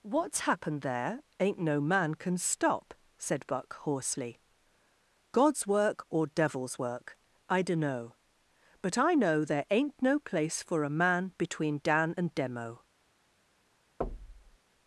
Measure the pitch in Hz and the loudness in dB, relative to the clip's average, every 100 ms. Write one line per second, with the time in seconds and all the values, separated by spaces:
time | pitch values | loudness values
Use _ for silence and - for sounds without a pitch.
0 | 208 277 339 - - 202 - 147 135 123 | -2 -2 -2 -2 0 -2 -2 -4 -2 -2
1 | 131 240 _ - 190 - 165 147 147 190 | -4 -6 _ -2 -2 0 0 0 2 2
2 | 156 156 185 180 - - 320 - _ - | 0 -2 -4 -2 -2 0 0 0 _ -20
3 | _ _ - 147 - 131 - - - 135 | _ _ -6 -6 -4 -6 -6 -8 -4 -4
4 | - - 120 - _ _ _ _ _ _ | -4 -6 -8 -12 _ _ _ _ _ _
5 | _ _ _ 226 294 - 202 202 208 - | _ _ _ 4 4 4 0 2 2 0
6 | - 165 151 - 156 131 127 - 123 123 | -2 0 0 2 2 0 -6 -4 -4 -4
7 | - - _ _ - 185 185 165 147 127 | -10 -20 _ _ -2 0 2 2 0 -2
8 | 117 _ _ _ _ _ _ _ 190 233 | -8 _ _ _ _ _ _ _ -2 2
9 | 302 330 196 156 151 147 - 208 294 - | 4 4 4 4 2 -2 2 2 2 0
10 | 254 294 - 175 156 - - 165 143 151 | 2 2 0 -2 0 -4 -2 -2 0 2
11 | 180 180 185 - 170 - 156 147 - 156 | 2 2 -2 -4 -6 -2 -2 0 2 2
12 | 160 170 170 - 131 120 117 117 _ _ | 2 0 -2 -2 -4 -6 -10 -12 _ _
13 | _ _ _ _ _ _ _ _ _ _ | _ _ _ _ _ _ _ _ _ _
14 | - - - - - _ _ _ | -8 -8 -18 -20 -20 _ _ _